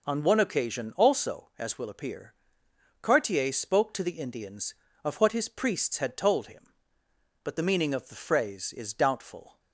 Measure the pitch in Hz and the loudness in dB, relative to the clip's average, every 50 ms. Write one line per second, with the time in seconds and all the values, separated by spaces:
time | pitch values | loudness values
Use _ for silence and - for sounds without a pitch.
0 | _ 156 139 147 147 185 214 220 202 - - 151 120 117 - 127 113 110 - - | _ -2 -2 2 4 4 4 4 4 2 0 -2 -2 -2 -4 -6 -8 -8 2 4
1 | 190 269 277 - - 120 87 - - _ _ - 117 113 - - 123 107 101 - | 6 6 6 4 -2 -4 -6 -6 -10 _ _ -8 -6 -6 -6 -6 -8 -8 -8 -8
2 | - 127 92 92 98 - _ _ _ _ _ _ _ _ _ _ _ _ _ _ | -8 -8 -8 -8 -12 -18 _ _ _ _ _ _ _ _ _ _ _ _ _ _
3 | - - 240 302 - - 202 143 131 135 131 - - _ 190 202 226 220 - - | 2 4 4 4 4 2 0 2 0 0 -2 -4 -2 _ 2 2 2 2 -4 -4
4 | 180 175 165 165 143 123 117 117 107 95 101 104 - - - _ _ _ _ _ | -4 -4 -4 -4 -8 -8 -6 -8 -10 -10 -10 -10 -12 -12 -12 _ _ _ _ _
5 | _ 151 - - 214 214 - 233 208 - _ - - 247 190 - - - - - | _ -6 2 4 4 4 4 0 -6 -6 _ -2 -2 0 0 0 -2 -4 -2 -2
6 | 139 123 - - - 202 196 135 104 - - - _ _ _ _ _ _ _ _ | -4 -4 -4 0 2 2 2 2 -2 -8 -18 -20 _ _ _ _ _ _ _ _
7 | _ _ _ _ _ _ _ _ _ 143 - - 160 185 196 180 160 147 139 131 | _ _ _ _ _ _ _ _ _ -6 -2 0 0 2 2 2 2 0 0 -4
8 | - - 110 - - - 165 143 117 101 98 95 - - - - 113 101 - - | -4 -8 -18 -16 -2 2 2 2 2 0 -6 -10 -12 -10 -10 -10 -10 -10 0 2
9 | 143 135 135 - - - - 87 - - _ _ _ _ | 2 2 2 -2 -8 -16 -18 -18 -18 -20 _ _ _ _